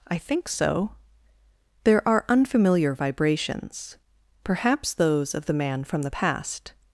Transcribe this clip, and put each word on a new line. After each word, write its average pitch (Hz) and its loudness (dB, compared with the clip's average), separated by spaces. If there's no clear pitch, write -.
"I 175 -4
think 311 -4
so. 156 -2
There 214 4
are 226 2
unfamiliar 190 4
vibrations - -4
perhaps 240 -2
those 151 0
of 147 -8
the 160 -2
man 139 -2
from 147 -4
the 139 -4
past." - -6